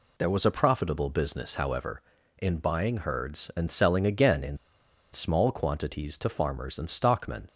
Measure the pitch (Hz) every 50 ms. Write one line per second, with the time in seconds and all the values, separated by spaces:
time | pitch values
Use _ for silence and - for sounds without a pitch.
0 | _ _ _ _ 85 85 98 95 - 107 - - - 135 131 - - 82 73 69
1 | 73 69 69 - 76 76 - - 62 - - - 73 69 62 64 - - - -
2 | _ _ _ _ _ _ _ _ 95 92 87 78 - 85 82 82 95 117 123 104
3 | - 76 65 62 64 69 78 - - - - 85 85 82 - - 101 87 90 92
4 | 95 104 101 107 135 131 90 71 67 69 73 - _ _ _ _ _ _ _ _
5 | _ _ - - - - 80 82 101 127 - - - 73 71 69 - 73 - -
6 | 76 73 - - - - - - 78 71 69 64 65 67 - - 78 85 - -
7 | - 123 123 - - - - - 104 - _